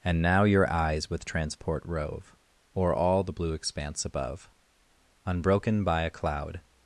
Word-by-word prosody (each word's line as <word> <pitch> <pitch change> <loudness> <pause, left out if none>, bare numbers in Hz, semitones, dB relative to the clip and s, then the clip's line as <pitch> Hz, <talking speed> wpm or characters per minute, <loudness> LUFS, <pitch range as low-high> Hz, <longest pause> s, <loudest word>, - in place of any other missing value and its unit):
And 85 -2 +1
now 90 +4 +6
your 100 -2 +6
eyes 80 -2 0
with 85 0 -6
transport 80 -2 -4
rove 80 -3 -6 0.4
O'er 90 -2 +2
all 95 +3 +3
the 95 - -7
blue 85 -2 -3
expanse 75 -1 -4
above, 65 -3 -6 0.8
Unbroken 100 +4 +2
by 85 -3 +2
a 80 - -1
cloud! 75 -3 -5
85 Hz, 150 wpm, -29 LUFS, 80-95 Hz, 0.8 s, now